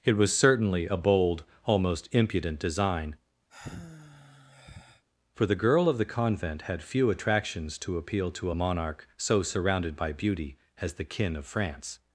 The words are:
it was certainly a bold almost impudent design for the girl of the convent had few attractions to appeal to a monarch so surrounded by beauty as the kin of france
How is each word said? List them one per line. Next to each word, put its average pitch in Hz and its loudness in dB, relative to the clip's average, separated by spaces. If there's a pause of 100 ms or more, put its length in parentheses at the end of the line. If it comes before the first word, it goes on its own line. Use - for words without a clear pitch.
it 113 4
was 101 4
certainly 107 4
a 98 0
bold 90 4 (220)
almost 92 2
impudent 90 0
design 82 -2 (2250)
for - 0
the 98 0
girl 143 4
of 143 2
the 110 0
convent 90 -2
had 85 -6
few 127 0
attractions 92 -2
to 90 -4
appeal 90 -4
to 90 -6
a 85 -2
monarch 85 -4 (100)
so 104 2
surrounded 90 -2
by 80 -2
beauty 80 -4 (220)
as 87 -6
the 98 -10
kin 90 -4
of 73 -8
france 78 -6 (160)